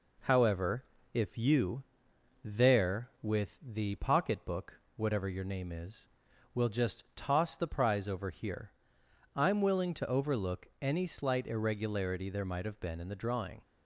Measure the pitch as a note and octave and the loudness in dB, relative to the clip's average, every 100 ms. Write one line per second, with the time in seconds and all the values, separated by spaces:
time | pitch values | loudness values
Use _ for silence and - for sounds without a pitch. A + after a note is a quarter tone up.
0 | _ - - C3 A#2 F#2 F#2 A#2 - _ | _ -8 2 6 6 4 0 -2 -8 _
1 | _ - G2+ - A#2+ D3 F#2 B2 - _ | _ -2 -2 0 4 4 2 -2 -10 _
2 | _ _ _ _ A2 G#2 B2+ B2 F#2 G2+ | _ _ _ _ -10 4 6 6 4 0
3 | A#2+ _ G#2+ G#2+ G2+ - C3 G#2+ G#2 G2+ | -6 _ -2 0 -2 -8 -8 -4 -4 -2
4 | - D3+ E3+ G2+ - F2 - - _ - | 2 2 2 -4 -2 -6 -6 -20 _ -4
5 | G#2+ G#2 F#2+ F#2 F#2+ F#2+ F2+ E2+ F2 - | 0 0 -2 -4 -4 -4 -6 -8 -10 -14
6 | - _ _ _ _ B2 A#2+ A2 A#2 - | -20 _ _ _ _ -2 0 2 0 -2
7 | - - - C#3+ E3+ - D#3+ - A#2+ G#2 | -14 -12 2 2 2 -2 -4 2 2 2
8 | G2 F#2 F#2+ - G#2+ F2 - _ _ _ | -2 -4 -6 -6 -6 -6 -10 _ _ _
9 | _ _ _ - D#3+ G#3 G3 F#3+ F3+ - | _ _ _ 0 2 2 2 2 0 -2
10 | - C3 D3 B2+ F#2 F2+ - _ C3+ D#3+ | 0 0 0 0 0 -4 -8 _ -2 -2
11 | F#3 - C3+ B2+ - A2+ A2 G#2+ G#2+ G#2 | -2 -2 0 0 -2 -2 0 0 -2 0
12 | F#2 F#2 F#2+ G2+ F#2+ F2+ G#2 G2+ E2+ E2 | 0 -2 -2 -4 -2 -2 -4 -6 -6 -4
13 | F2 G2 A#2 A#2+ F#2 E2+ _ _ | -6 -6 -4 -4 -6 -12 _ _